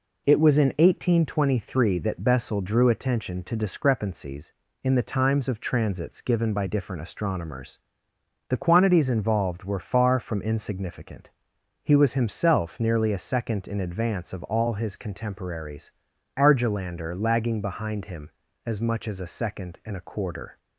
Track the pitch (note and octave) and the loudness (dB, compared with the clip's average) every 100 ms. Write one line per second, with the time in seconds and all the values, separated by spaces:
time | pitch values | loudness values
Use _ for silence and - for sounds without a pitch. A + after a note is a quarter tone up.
0 | _ _ - D3 D#3 C#3+ C3+ - F3 - | _ _ 2 6 6 6 4 6 4 4
1 | - E3+ D#3+ - C#3+ B2+ - C3 A2+ F2+ | 2 2 2 2 2 0 0 2 2 2
2 | G2 - A2+ B2 - G#2 F#2+ A2+ B2 A2 | -2 0 2 2 0 -2 0 4 4 2
3 | C3 A#2+ - F2+ - A2 G#2+ - C#3+ B2+ | -2 -2 -2 -8 -4 -4 -4 0 0 0
4 | G2+ - C#2 C#2 - _ _ _ C3 C3 | -2 -4 -8 -10 -12 _ _ _ 0 0
5 | A#2 C3+ C3 C#3+ C3 A#2 - B2 A2 F#2 | 0 0 2 2 0 -4 -2 0 0 -2
6 | D#2 - - A2+ A2+ G2+ F#2+ G2+ - F2 | -6 -6 -2 0 0 0 0 -2 -4 -8
7 | - - G#2 F#2 E2 C2+ C2 - _ _ | -8 -4 -2 -2 -6 -10 -12 -18 _ _
8 | _ _ _ _ _ B2 - E3+ F#3+ F3 | _ _ _ _ _ -2 2 4 6 4
9 | C3 A2+ G#2 G#2+ F#2+ F2 F#2 G2 - B2 | 4 0 2 0 0 -4 -4 -6 0 2
10 | B2+ B2+ - G#2 G#2+ A2+ - F#2 F#2 - | 2 2 -2 -4 -2 -2 -2 -4 -6 -8
11 | - D#2 - _ _ _ _ _ - C#3+ | -14 -16 -16 _ _ _ _ _ 2 4
12 | C#3+ C#3+ A#2 - E3+ C3 E2+ - A2+ A2+ | 4 4 0 2 2 2 0 -2 0 2
13 | A2 G2 - C#3 - G#2 - G2+ F2+ F2+ | 2 0 -2 -2 -2 -4 -4 -4 -4 -2
14 | A#2 G2 - F2+ - A2+ A#2 G#2 A2+ - | -2 -2 -4 -8 -4 -2 0 -2 -4 -6
15 | G#2+ F#2+ A2 F#2+ F2+ E2 D2+ D2 - _ | -8 -6 -8 -6 -6 -6 -8 -10 -14 _
16 | _ _ _ - C#3+ C3+ A#2+ G2+ F#2 E2+ | _ _ _ 4 6 6 2 0 -4 -4
17 | E2 F2+ A2+ A#2 A2+ A2+ G2+ - A2 G#2+ | -6 -2 0 0 0 -2 -4 -4 -6 -6
18 | G2 E2 D2+ _ _ _ - G#2 A#2 A2+ | -6 -10 -12 _ _ _ -8 -2 -2 -2
19 | - F#2+ F2 - A2 - F2+ - - F#2+ | -4 -6 -6 -4 -4 -4 -10 -10 -8 -8
20 | - - F#2+ E2 A#1 - _ | -6 -4 -4 -6 -12 -16 _